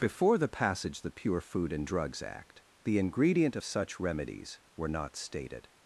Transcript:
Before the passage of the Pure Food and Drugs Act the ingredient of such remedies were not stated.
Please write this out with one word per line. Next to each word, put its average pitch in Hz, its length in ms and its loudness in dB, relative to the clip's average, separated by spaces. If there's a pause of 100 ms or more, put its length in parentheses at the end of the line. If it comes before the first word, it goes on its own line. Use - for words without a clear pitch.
Before 185 380 4
the 156 80 2
passage 95 500 0
of - 60 -12
the 82 80 -4
Pure 87 300 0
Food 85 340 -2
and 76 120 0
Drugs 76 360 -2
Act - 400 -12 (240)
the 104 120 2
ingredient 143 600 4
of 104 80 -4
such - 360 -2
remedies 71 600 -4 (160)
were 82 120 -4
not 78 280 -4
stated. 60 540 -10 (160)